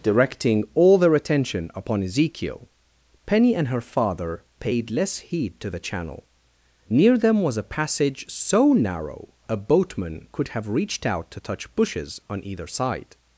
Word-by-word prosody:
Directing 115 0 +2
all 185 +4 +8
their 175 -3 +5
attention 135 - 0
upon 100 +2 -3
Ezekiel, 145 - -2 0.6
Penny 230 +3 +5
and 165 -9 -1
her 125 -1 -2
father 90 -7 -3 0.2
paid 115 -1 -2
less 190 - -1
heed 170 -3 -6
to 105 - -7
the 90 -3 -8
channel. 85 -7 -8 0.6
Near 230 - +6
them 225 -3 +3
was 145 -8 0
a 105 - -3
passage 145 +2 -2
so 255 +9 +4
narrow 90 - -2 0.2
a 110 - -2
boatman 100 - -1
could - - -4
have 110 -1 -7
reached 130 - -2
out - - -3
to - - -12
touch - - -9
bushes 200 - -2
on 100 -2 -7
either 95 -5 -10
side. - - -4
120 Hz, 155 wpm, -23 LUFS, -, 0.6 s, all